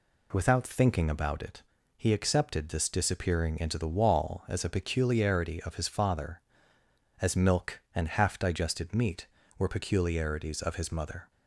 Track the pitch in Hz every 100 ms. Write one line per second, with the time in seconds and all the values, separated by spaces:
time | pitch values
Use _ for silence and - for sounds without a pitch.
0 | _ _ _ 95 90 127 - - 127 92
1 | 80 76 76 73 - - _ _ _ _
2 | 113 104 - 147 147 - 78 78 - 92
3 | - 90 - 85 82 78 82 80 80 87
4 | 110 78 78 85 - 92 87 98 - 127
5 | 127 117 104 92 85 82 - - 90 -
6 | 101 82 73 87 _ _ _ _ _ _
7 | _ _ 92 92 92 90 - - _ -
8 | 82 - 101 - 92 85 82 - 85 110
9 | 117 - - _ _ - 95 95 - 101
10 | 87 82 78 76 80 76 90 - 82 82
11 | 76 85 - _